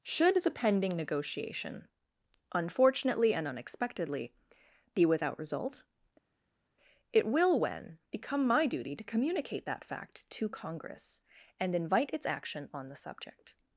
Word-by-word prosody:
Should 360 +2 +5
the 340 - +3
pending 195 -5 +2
negotiation, 150 -2 -4 0.7
unfortunately 230 +5 +4
and 160 -2 -2
unexpectedly, 145 - -4 0.6
be 175 - +6
without 160 -3 +2
result, 250 - -2 1.3
it 445 - +6
will 325 +4 +5
when 160 -6 -4
become 275 +5 -1
my 295 +6 +5
duty 145 - -4
to 220 - -11
communicate 270 - -1
that - - -5
fact - - -11
to 215 -1 -1
Congress 160 -4 -6 0.4
and 180 -1 0
invite 190 - +2
its 310 -1 -3
action 145 -1 -4
on 135 -2 -8
the 140 - -14
subject. - - -9
200 Hz, 125 wpm, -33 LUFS, 160-270 Hz, 1.3 s, be